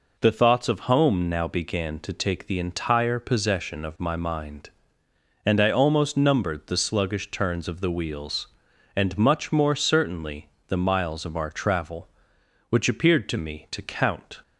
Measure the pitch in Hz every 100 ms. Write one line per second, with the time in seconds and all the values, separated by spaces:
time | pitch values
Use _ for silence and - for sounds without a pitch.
0 | _ _ 113 - 120 123 - 101 - 131
1 | 156 92 87 85 82 87 80 87 80 78
2 | - 90 104 90 - 90 87 - - 117
3 | 120 120 - 120 101 92 - 76 78 78
4 | 85 82 85 80 76 73 - _ _ _
5 | _ _ _ _ - 107 104 98 147 151
6 | 147 - 143 135 87 76 - 90 - 107
7 | 98 101 - - 95 85 82 85 92 85
8 | 80 73 73 - - _ _ _ _ -
9 | 98 85 120 156 - 156 147 143 - 160
10 | 90 87 78 73 - _ _ 90 92 95
11 | 85 80 82 80 78 - 104 90 80 85
12 | - _ _ _ _ _ _ 123 - 110
13 | 165 160 107 117 80 78 - - - -
14 | 113 85 _ - _